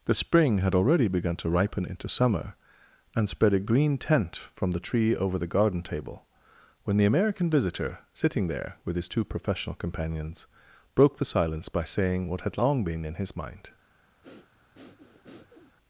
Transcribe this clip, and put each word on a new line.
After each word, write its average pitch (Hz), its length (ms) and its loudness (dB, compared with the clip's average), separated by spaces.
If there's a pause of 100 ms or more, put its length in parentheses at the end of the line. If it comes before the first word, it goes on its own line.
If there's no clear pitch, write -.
The - 100 2
spring 143 440 4
had 92 140 2
already 117 340 4
begun 90 300 0
to - 120 -4
ripen 87 360 0
into - 240 -8
summer, - 460 0 (600)
and 107 140 0
spread 104 240 4
a 98 60 2
green 131 400 2
tent 120 360 0
from - 360 -4
the 87 80 -2
tree 113 360 2
over 92 220 -2
the 85 160 -4
garden 95 300 2
table, 71 420 -8 (600)
when 101 120 2
the 104 80 6
American 170 460 2
visitor, 92 480 0 (120)
sitting - 360 0
there 73 360 -6
with 87 120 -4
his 87 140 -4
two 113 140 -2
professional - 520 -4
companions, 80 720 -6 (480)
broke 139 220 6
the - 80 -2
silence 82 440 -2
by 85 140 -2
saying 92 460 -2
what 90 120 -6
had - 160 -6
long 131 260 2
been 82 220 -4
in 78 100 -8
his 98 200 -8
mind. - 360 -12 (2250)